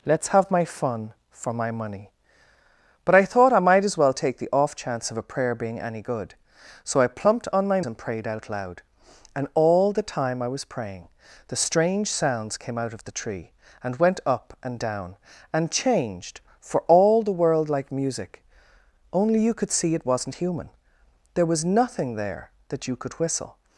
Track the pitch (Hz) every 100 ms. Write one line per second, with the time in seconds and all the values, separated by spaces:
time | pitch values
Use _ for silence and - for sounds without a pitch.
0 | - 156 - 196 185 180 165 - 139 117
1 | 107 _ _ - 131 117 113 113 107 101
2 | 104 _ _ _ _ _ _ _ _ _
3 | - 185 190 247 254 226 180 190 196 165
4 | 139 131 143 120 - 135 147 - - 117
5 | - 113 - - 123 117 113 113 113 113
6 | 104 117 87 - _ _ - - - 143
7 | 123 - 202 233 - 190 196 190 147 113
8 | - 113 110 110 - 104 92 87 _ _
9 | _ - _ 135 139 - 160 175 196 208
10 | 208 - 131 123 120 139 - - 107 95
11 | 82 _ - - _ 165 - 165 170 196
12 | 214 - 151 120 107 - - 117 117 110
13 | - - 120 95 78 _ _ _ 127 127
14 | 175 185 - 120 _ - 127 120 117 104
15 | 90 95 _ - - 156 165 - 262 220
16 | 117 90 - - _ _ - - - 175
17 | 202 226 214 175 165 160 151 143 135 135
18 | 135 123 92 - _ _ _ _ _ _
19 | _ 175 220 220 226 220 202 - 170 165
20 | 127 127 - - 180 160 - _ _ _
21 | _ _ _ - 165 165 170 208 247 -
22 | 135 107 104 85 - _ _ 139 - 123
23 | 123 - 165 - - _ _